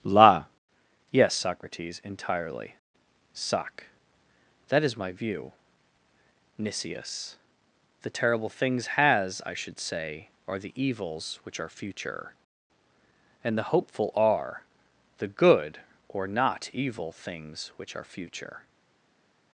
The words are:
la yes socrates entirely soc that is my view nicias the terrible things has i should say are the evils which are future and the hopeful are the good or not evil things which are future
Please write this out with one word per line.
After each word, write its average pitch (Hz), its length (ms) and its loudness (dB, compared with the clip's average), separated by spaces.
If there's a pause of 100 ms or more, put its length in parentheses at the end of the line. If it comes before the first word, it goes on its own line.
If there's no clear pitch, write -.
la 98 420 10 (640)
yes 123 240 6
socrates 87 680 -6
entirely 82 720 -6 (560)
soc - 520 -6 (840)
that 151 160 4
is 117 120 0
my 95 140 -4
view 90 400 -6 (1040)
nicias - 760 -8 (680)
the - 60 -6
terrible 117 400 0
things 127 460 -2
has 110 500 4
i 87 100 -8
should - 220 -10
say 80 520 -8 (180)
are 98 120 -4
the 98 120 -8 (100)
evils 98 640 -4
which - 160 -12
are 82 100 -6
future 55 640 -10 (1120)
and 113 160 0
the 110 160 -2
hopeful - 400 -2
are 101 480 2 (560)
the 107 80 -4
good 98 520 4 (280)
or 95 220 -6
not 107 440 -2
evil 104 400 -6
things 80 640 -12
which - 220 -14
are 76 80 -10
future - 580 -12 (960)